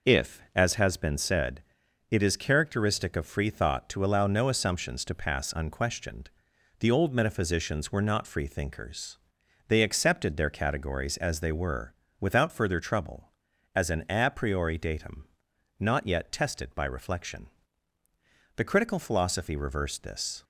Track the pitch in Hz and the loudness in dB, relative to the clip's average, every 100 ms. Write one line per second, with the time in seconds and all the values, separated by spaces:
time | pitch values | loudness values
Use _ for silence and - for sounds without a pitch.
0 | - 98 58 - - - 92 - 98 87 | 6 6 4 -10 -2 4 4 4 2 2
1 | 78 73 - 90 62 65 _ _ _ _ | -2 -2 0 0 0 -6 _ _ _ _
2 | _ 110 101 - - 139 156 120 104 - | _ 2 2 0 2 2 2 0 0 0
3 | 90 85 80 - 104 - 80 67 - 98 | -2 -4 -2 0 0 2 0 0 -6 -2
4 | 98 101 101 101 131 123 98 90 - 73 | 0 2 2 2 0 0 -2 -2 -6 -8
5 | - - - 69 - - 78 - 117 - | -8 -4 -2 -2 -4 -4 -4 -4 -4 -4
6 | - 57 65 _ _ _ _ _ 113 127 | -12 -14 -16 _ _ _ _ _ 4 4
7 | 165 123 110 - 85 85 - 78 - 101 | 4 2 0 0 0 0 0 -4 -2 0
8 | 104 107 - - 69 - 69 - 53 - | 0 0 -2 -6 -4 -6 -6 -8 -12 -12
9 | - - _ _ _ _ - 110 107 - | -14 -16 _ _ _ _ 2 4 4 4
10 | - 180 87 76 76 - 73 73 67 67 | 2 2 -2 0 0 0 -2 -2 -4 -4
11 | 69 - 87 78 85 78 87 64 57 _ | -4 -2 -2 -2 -2 -2 -2 -4 -6 _
12 | _ _ 95 120 151 - 107 87 - 110 | _ _ 2 4 2 0 0 0 0 -2
13 | 76 - - _ _ _ _ - 87 80 | -2 -14 -20 _ _ _ _ 0 0 -2
14 | - 101 131 - 113 95 82 80 82 78 | 0 0 0 0 -2 0 0 -2 -4 -4
15 | - 71 - _ _ _ _ _ 101 131 | -8 -14 -18 _ _ _ _ _ 0 0
16 | 104 85 - - 147 - 60 - 69 64 | 0 -2 -2 -4 -4 -4 -8 -4 -4 -4
17 | - 87 - - - _ _ _ _ _ | -4 -6 -6 -12 -16 _ _ _ _ _
18 | _ _ _ _ _ - 107 196 226 180 | _ _ _ _ _ -6 2 2 2 -4
19 | - 104 90 - - 76 71 73 71 - | 2 2 2 0 -4 -4 -2 -2 -4 -4
20 | - 50 - - | -10 -8 -8 -8